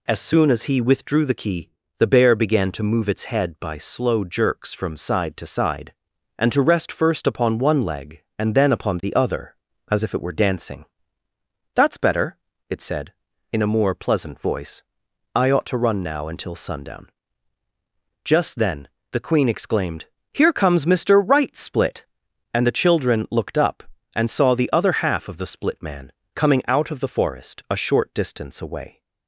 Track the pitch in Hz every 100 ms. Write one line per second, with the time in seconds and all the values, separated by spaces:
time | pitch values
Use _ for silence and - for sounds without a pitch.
0 | - 110 - 165 156 117 - 135 120 131
1 | - 151 143 - 107 90 76 _ _ _
2 | 110 127 127 110 107 104 95 - 107 113
3 | 101 92 - 113 87 78 82 76 - -
4 | 123 113 95 113 107 - - - 90 78
5 | - 104 82 - 82 - 98 73 73 _
6 | _ _ _ - 120 135 135 170 - -
7 | 160 160 143 - 117 113 135 156 92 73
8 | 71 73 _ - 110 110 143 123 107 90
9 | 98 - 127 78 65 _ _ _ _ 107
10 | 104 - 87 82 101 95 - 71 - _
11 | _ _ _ _ _ _ _ - 294 -
12 | 110 85 127 _ _ _ _ 92 - 80
13 | 71 _ _ _ _ 110 104 110 101 90
14 | - 104 80 71 92 71 71 - _ _
15 | _ _ _ 120 131 139 - 123 117 104
16 | 85 76 78 80 90 87 - 73 69 50
17 | - _ _ _ _ _ _ _ _ _
18 | _ _ - 160 170 - 104 73 - _
19 | _ 120 - 160 131 104 - 107 90 82
20 | - _ _ - 320 - 185 175 143 180
21 | - 202 190 277 285 - - 113 85 -
22 | _ _ _ _ _ 120 123 - 180 170
23 | 127 113 110 117 - 151 113 - - -
24 | _ - 113 - 135 123 127 165 185 156
25 | 160 95 - 85 92 - 98 - 80 71
26 | 65 _ _ - 151 135 - 131 156 135
27 | - - 85 65 - - _ 98 - 135
28 | - - 92 - 71 - 78 78 65 _
29 | _ _